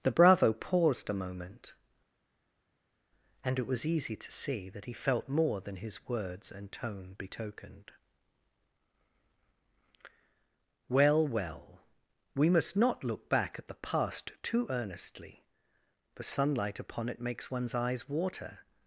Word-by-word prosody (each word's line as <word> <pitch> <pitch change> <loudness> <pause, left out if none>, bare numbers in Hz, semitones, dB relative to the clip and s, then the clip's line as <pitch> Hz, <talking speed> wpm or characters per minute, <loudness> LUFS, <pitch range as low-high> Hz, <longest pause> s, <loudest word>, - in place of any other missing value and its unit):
The 130 - +4
bravo 175 -3 +9
paused 160 +4 +1
a - - +1
moment, 90 -1 -8 1.7
and 130 0 0
it 125 - -1
was 130 -1 0
easy 155 -8 0
to - - -10
see 110 -9 -1
that 100 +1 -12
he 120 - -7
felt 130 0 0
more 150 -8 +2
than 100 0 -9
his 110 +4 -9
words 105 -5 -4
and 100 0 -12
tone 95 -5 -8
betokened. 105 +2 -10 3.0
"Well, 145 +4 +6
well, 100 - -5 0.5
we 145 +4 +5
must 175 +1 +3
not 240 +3 +3
look - - -4
back - - +1
at - - -13
the - - -10
past - - -2
too 235 0 0
earnestly, 105 -8 -6 0.7
the - - -8
sunlight 135 -8 +1
upon 115 0 -6
it 120 - -6
makes 120 0 -5
one's 125 -2 -3
eyes 125 0 -1
water. 170 +6 -4
120 Hz, 130 wpm, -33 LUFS, 100-145 Hz, 3.0 s, bravo